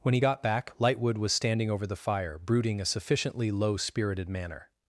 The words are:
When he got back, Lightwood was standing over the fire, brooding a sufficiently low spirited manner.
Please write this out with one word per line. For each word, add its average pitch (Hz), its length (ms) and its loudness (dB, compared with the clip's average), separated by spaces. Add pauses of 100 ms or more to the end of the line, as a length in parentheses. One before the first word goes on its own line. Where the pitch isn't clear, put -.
When 127 140 4
he 127 40 2
got 135 240 2
back, 113 380 0
Lightwood 117 380 2
was 104 160 0
standing 113 360 0
over 104 160 0
the 98 100 -4
fire, 92 420 -2
brooding 113 420 2
a 95 60 -4
sufficiently 120 680 -2
low 104 240 2
spirited 95 540 -2
manner. 90 400 -8 (180)